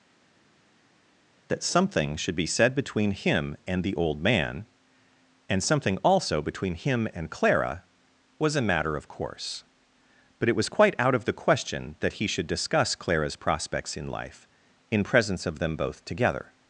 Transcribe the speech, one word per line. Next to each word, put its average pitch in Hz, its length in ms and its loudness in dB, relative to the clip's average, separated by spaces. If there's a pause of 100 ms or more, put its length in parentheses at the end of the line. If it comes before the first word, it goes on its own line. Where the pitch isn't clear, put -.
(1500)
That - 160 -4
something 80 520 2
should 85 200 -4
be 80 120 0
said 123 260 4
between 107 380 0
him 85 440 0 (120)
and 90 160 0
the 98 100 -2
old 76 280 0
man, 85 440 0 (840)
and 95 140 0
something 120 360 0
also 165 440 2
between 90 320 -4
him 117 400 -2
and 82 160 -6
Clara, 80 540 0 (560)
was 151 160 0
a 139 60 0
matter 80 340 2
of - 120 -8
course; - 560 -8 (760)
but 113 100 4
it 101 60 2
was 104 120 0
quite - 300 4
out 127 160 4
of 110 120 0
the 104 80 0
question - 680 0
that 92 140 0
he 110 120 -2
should 90 220 -2
discuss - 480 0
Clara's 78 400 0
prospects - 600 -4
in 73 120 -8
life 60 400 -10 (420)
in 104 140 2
presence 104 420 2
of 80 140 -4
them 80 160 0
both 67 280 -6
together. 85 480 -2 (180)